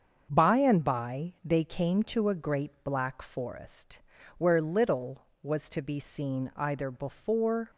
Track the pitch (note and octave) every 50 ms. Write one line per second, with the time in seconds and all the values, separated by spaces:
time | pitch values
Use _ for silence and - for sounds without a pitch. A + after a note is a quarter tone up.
0 | _ _ _ _ _ - C#3+ D#3+ D#3+ F3 A3 C4 C#4+ C4+ A3 E3+ C#3 C#3+ C3 A#2+
1 | A#2+ A#2+ B2+ C3+ E3 F3 - _ - D3 E3 E3 D#3+ - - - F3 E3+ F3+ G3+
2 | A3 - - A#3+ G#3 G#3 G3+ E3 - D3+ D3 C#3 C#3+ C#3+ _ _ _ C#3 C#3 C3
3 | B2+ C3 C3+ - - - - C3+ B2 A#2 - - - - - - - _ - -
4 | _ _ _ - - - - - E3 F3 E3+ E3 D#3+ D#3 E3+ G#3+ A#3+ - D3+ B2+
5 | B2 B2+ C3+ - _ _ _ _ - C#3+ D3+ D3+ - - - E3 C#3 C#3+ D3 C#3+
6 | - - - - C#3+ C#3 C3+ C3 C3 - _ - C#3+ D3 D3 C3+ C#3+ C3+ B2+ -
7 | C#3+ C3+ - - _ - A3 A3+ A3+ A3+ A3+ A3+ A3+ - _